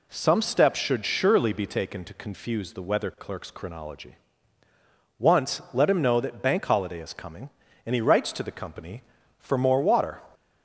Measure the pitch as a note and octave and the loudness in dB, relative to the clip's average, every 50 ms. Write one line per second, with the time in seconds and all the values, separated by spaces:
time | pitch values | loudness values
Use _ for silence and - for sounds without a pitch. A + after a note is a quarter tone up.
0 | _ _ - - - D#3+ D#3+ D3 C3+ - - - D#3 C#3 - - - - C3+ A2+ | _ _ -14 0 2 4 4 4 2 0 4 6 4 6 4 0 -2 0 -2 -2
1 | G2+ - - - - F#3+ A3+ F#3 B2 A2 G2 G2 G2+ - - A2+ G2 - - G2 | 0 -4 -4 2 2 4 4 4 4 2 0 -2 -4 -2 -2 -4 -4 -4 -6 -10
2 | F2 - - - - G#2+ G2 - - A#2+ A#2 G#2+ F#2+ F2 - F#2 F2+ F2+ G#2 G#2 | -10 -10 -14 -10 -8 -8 -8 -8 -6 -4 -2 -2 -4 -6 -10 -10 -4 -2 -2 -2
3 | G#2+ F#2+ - _ - - G2 F2+ - - _ - - F2 E2+ E2 D#2 D2+ D2 C#2 | -2 -4 -8 _ -10 -10 -10 -10 -10 -14 _ -10 -10 -10 -8 -8 -10 -10 -12 -12
4 | - B1+ B1 _ _ _ _ _ _ _ _ _ _ _ _ _ _ _ _ _ | -16 -20 -20 _ _ _ _ _ _ _ _ _ _ _ _ _ _ _ _ _
5 | _ _ _ _ A2 D3 F3+ D#3 B2+ - - - - - - A#2+ C#3+ E3+ G3 F3+ | _ _ _ _ 4 4 4 4 2 -2 -8 -10 -12 -6 2 2 4 4 4 2
6 | C#3+ B2+ A#2+ A#2+ A#2+ - - G#2 F#2+ C3 C#3 B2+ - - A#2+ G2+ F#2+ F2 F2 E2+ | 4 4 4 2 0 -2 -6 -2 0 0 0 0 2 2 2 2 2 -4 -8 -8
7 | D#2+ - - - - E2+ D#2 F2 - D2 _ _ _ _ _ _ _ A2+ B2 A#2+ | -10 -10 -12 -12 -12 -12 -12 -12 -14 -14 _ _ _ _ _ _ _ -2 -2 0
8 | A2 C3 E3 C4 - - - - - G2+ - - F#2+ F2+ D#2 - E2 E2+ G2 B2+ | 4 4 4 4 2 -4 -8 -6 -8 -8 -6 -8 -10 -10 -10 -12 -12 -12 -14 -14
9 | _ _ _ _ _ _ _ _ _ - C#3 B2+ C3 C3 C3 C3+ D3 F#3 A#3 G#3+ | _ _ _ _ _ _ _ _ _ -2 0 2 4 2 2 4 4 2 2 2
10 | - D#2+ D2+ - - - - _ _ _ _ _ | 2 -2 -6 -12 -18 -20 -20 _ _ _ _ _